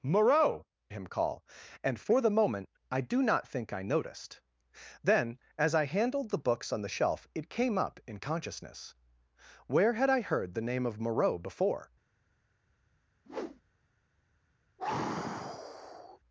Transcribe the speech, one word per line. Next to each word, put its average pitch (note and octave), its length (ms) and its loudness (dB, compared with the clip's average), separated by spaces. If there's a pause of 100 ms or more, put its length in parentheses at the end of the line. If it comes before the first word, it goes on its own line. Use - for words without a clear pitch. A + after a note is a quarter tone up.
"Moreau!" G#3+ 600 4 (260)
him F#2+ 160 -8
call, E2+ 360 -2 (380)
and B2+ 160 0
for B3 220 4
the A3+ 100 4
moment E3+ 380 2 (240)
I C3 80 2
do A#3+ 240 0
not F3+ 240 2
think A#2 240 -4
I F#2+ 100 -4
noticed. - 580 -4 (640)
Then C3 380 2 (180)
as D#3 160 4
I D#3 120 4
handled A3+ 440 0
the F#3+ 80 0
books B2 340 0
on A2 100 -2
the G2+ 60 -4
shelf F#2+ 460 0
it - 160 -6
came A#3+ 260 0
up D#3+ 300 -2
in G#2 140 -10
consciousness: - 760 -8 (720)
Where F#3+ 280 4
had C4 160 2
I C4 100 4
heard G#2+ 340 -2
the A2+ 80 -2
name B2 240 0
of G#2+ 140 -4
Moreau A#2 400 2
before? - 500 -2 (4000)